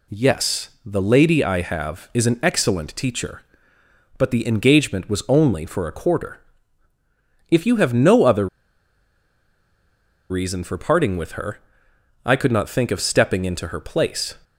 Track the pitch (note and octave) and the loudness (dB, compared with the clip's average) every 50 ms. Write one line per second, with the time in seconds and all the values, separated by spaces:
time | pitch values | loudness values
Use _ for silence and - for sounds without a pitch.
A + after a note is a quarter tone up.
0 | _ _ G2+ G2+ A#2+ C3 G2+ - - - - - - - _ _ _ G#2 G2+ G2 | _ _ -8 0 0 0 0 0 -4 -6 -6 -8 -10 -14 _ _ _ -6 -4 -2
1 | F#2+ G2+ A#2 C#3 D#3 E3 E3+ C#3+ - G2 F#2+ F2+ F2 - F2+ D#2+ D2 D2+ D2+ - | 2 4 6 6 6 6 4 0 0 0 -2 -2 -2 -4 -6 -6 -6 -8 -10 -12
2 | - _ _ A#2+ A#2 A#2+ A#2+ - - F3 - - - - G2 F2 D#2 D2+ - - | -16 _ _ 0 0 0 0 0 -2 -2 -2 0 -2 -2 -2 -2 -6 -10 -10 -6
3 | - B2+ A#2+ - - - - - _ _ _ _ _ _ _ _ _ _ _ _ | -6 -6 -6 -6 -10 -10 -12 -16 _ _ _ _ _ _ _ _ _ _ _ _
4 | _ _ _ - C3+ - - A#2 - A#2 A2+ G#2 - B2+ D3 D3+ C#3 - - F#2+ | _ _ _ -4 -2 0 0 -2 0 0 -2 2 4 6 6 6 4 0 -6 -8
5 | - - G#2 F#2+ - - B2+ D3+ D#3+ C3+ F#2+ D#2 D#2 - - G2+ F2 D#2 - - | -4 -4 -6 -6 0 2 2 4 4 2 0 -2 -6 -8 -6 -6 -6 -6 -8 -4
6 | - F3 E3+ C#3 - - - - _ _ _ _ _ _ _ _ _ _ _ _ | -2 -2 -2 -2 -4 -10 -14 -20 _ _ _ _ _ _ _ _ _ _ _ _
7 | _ _ _ _ _ _ _ _ _ _ E3 E3 - A3+ B3 G#3 F3+ C3 A#2+ A#2+ | _ _ _ _ _ _ _ _ _ _ 0 2 2 0 2 2 2 2 2 4
8 | C3 F3 A3+ B3 D#3+ B2+ A2 G#2 G2+ F#2 _ _ _ _ _ _ _ _ _ _ | 6 6 6 6 6 4 4 2 0 -4 _ _ _ _ _ _ _ _ _ _
9 | _ _ _ _ _ _ _ _ _ _ _ _ _ _ _ _ _ _ _ _ | _ _ _ _ _ _ _ _ _ _ _ _ _ _ _ _ _ _ _ _
10 | _ _ _ _ _ _ F#2+ F2+ F#2 F2+ F#2 F2+ F2 - F#2 F2 - - D3+ F3 | _ _ _ _ _ _ -6 -4 -4 -4 -6 -8 -6 -8 -8 -8 0 0 2 2
11 | D#3 G#2 F#2 F2 D#2 - - - - G2+ - - _ _ _ _ _ _ _ _ | 2 0 -2 -4 -6 -8 -10 -10 -10 -10 -12 -12 _ _ _ _ _ _ _ _
12 | _ _ _ _ _ A#2+ C3 C3 - C3 A#2 G#2 E2+ - - C3 B2 A2+ G2+ F2 | _ _ _ _ _ 0 0 0 2 0 0 0 -2 -2 -2 -4 -2 -2 -2 -4
13 | - - - - G2 - - F#2 F#2 F2+ F2+ - - E2+ - D#2+ - - - E3 | -4 0 2 2 2 2 0 -4 -2 -4 -6 -6 -8 -10 -10 -12 -12 -6 -2 -2
14 | C#3+ - - - - - - - _ _ _ | -2 -2 -2 -8 -10 -10 -12 -18 _ _ _